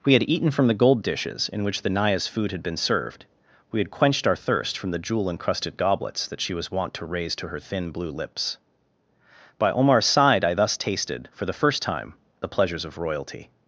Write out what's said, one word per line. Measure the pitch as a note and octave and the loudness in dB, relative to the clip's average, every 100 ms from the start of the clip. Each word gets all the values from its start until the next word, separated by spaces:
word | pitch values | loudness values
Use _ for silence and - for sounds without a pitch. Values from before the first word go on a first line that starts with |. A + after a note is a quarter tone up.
We | C#3 | 6
had | C3 | 6
eaten | A2 D#3+ D3+ | 6 2 2
from | C3+ | 4
the | B2+ | 2
gold | G#2+ B2 B2+ | 6 6 6
dishes | G2 D2 - - - | 0 -4 -6 -6 -6
in | G#2+ | -2
which | G2+ - | -2 -2
the | G2 | -2
Naya's | F#2+ G#2 F#2+ | 2 2 0
food | - A2+ G#2 | -2 -4 -4
had | F#2 | -4
been | E2+ E2 | -6 -4
served; | - G2+ A#1 - - _ _ _ _ | 0 0 -2 -12 -20 _ _ _ _
we | A2 | -2
had | F#2 | -2
quenched | - C#3+ C3+ | 2 2 4
our | - | 0
thirst | F2 - G2+ A1 | 0 0 -2 -2
from | - F#2+ | -6 -4
the | E2+ | -4
jewel | E2 A2+ F#2+ | -2 -2 -2
encrusted | E2+ - F2+ E2 - | -2 -2 -2 -6 -2
goblets | F#2 G2 - - - | 0 0 -2 -6 -8
that | - | -6
she | - | -6
was | F2 E2 | -4 -4
wont | F#2 F2+ | -4 -4
to | - | -8
raise | E2 F2 E2 | -6 -4 -4
to | - E2+ | -6 -8
her | D#2+ | -10
thin | - G2 F2 | -6 -6 -4
blue | D#2 F2 | -6 -6
lips. | D2 D2+ - - - _ _ _ _ _ _ _ - - _ | -6 -8 -6 -8 -8 _ _ _ _ _ _ _ -20 -20 _
By | G#2 | 0
Omar's | - C3+ B2 - | 4 6 6 4
side | - C#3 G#2+ | 4 4 4
I | F2 | 2
thus | F2 G#2+ - | 2 0 0
tasted, | - F#2+ - C2 - | -4 -4 -4 -6 -10
for | - | -8
the | F#2 - | -6 0
first | D3 C#3 | 0 0
time, | - D#2 G#1+ - _ _ | -4 -4 -8 -18 _ _
the | - | -4
pleasures | - F#2+ E2 | 0 0 0
of | D#2+ E2+ | -8 -6
royalty. | E2 D2+ C#2+ A#1+ - _ | -4 -4 -6 -14 -16 _